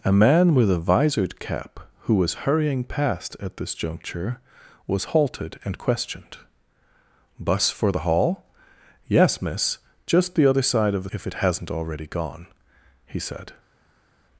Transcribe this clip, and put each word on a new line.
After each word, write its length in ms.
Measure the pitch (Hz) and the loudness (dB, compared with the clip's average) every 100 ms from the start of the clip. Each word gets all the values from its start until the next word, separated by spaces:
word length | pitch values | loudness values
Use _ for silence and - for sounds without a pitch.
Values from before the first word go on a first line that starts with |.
A 80 | - | 4
man 440 | 101 117 165 180 | 6 6 6 6
with 160 | 139 107 | 4 4
a 80 | 87 | 2
visored 600 | 82 95 151 117 92 - | 4 4 4 0 -2 -4
cap 400 | - 65 - - - _ | -6 -6 -6 -16 -20 _
who 160 | - | 0
was 300 | 104 85 - | 2 2 0
hurrying 380 | - 156 151 131 | 0 0 0 -2
past 540 | 123 - 143 90 - - | -4 -2 -2 -2 -8 -8
at 180 | 95 - | -10 -6
this 180 | 80 | -8
juncture, 680 | - 82 82 - 87 95 123 _ - - _ - | -4 -6 -6 -8 -6 -6 -6 _ -20 -20 _ -4
was 260 | 98 - | -4 0
halted 480 | 160 143 - 82 - | 0 0 -4 -10 -8
and 140 | 101 - | -8 -4
questioned. 640 | - 120 - 90 - - - _ _ _ _ _ _ _ _ - | -2 -2 -4 -12 -16 -20 -20 _ _ _ _ _ _ _ _ -8
"'Bus 300 | 85 95 - | -2 0 -2
for 240 | - 104 | 0 0
the 140 | 90 85 | 0 0
Hall? 400 | 82 127 190 _ _ _ _ _ _ - | 2 2 -2 _ _ _ _ _ _ 0
Yes, 360 | 107 170 - | 4 4 2
Miss. 340 | 85 80 - - _ _ - | -6 -4 -6 -8 _ _ 0
Just 300 | 170 175 - | 2 2 2
the 100 | 139 | 4
other 160 | 135 | 2
side 320 | 131 117 104 | 0 0 0
of 100 | 98 | 0
the 60 | 95 | -4
if 160 | 101 - | -8 -8
it 160 | - | -2
hasn't 280 | 95 - - | -2 -2 -6
already 360 | 82 82 78 78 | -6 -4 -8 -6
gone," 420 | 87 78 82 87 _ _ _ _ _ _ | -6 -6 -8 -18 _ _ _ _ _ _
he 120 | 117 | -8
said. 360 | - - - - _ _ _ _ _ _ _ | -8 -10 -14 -20 _ _ _ _ _ _ _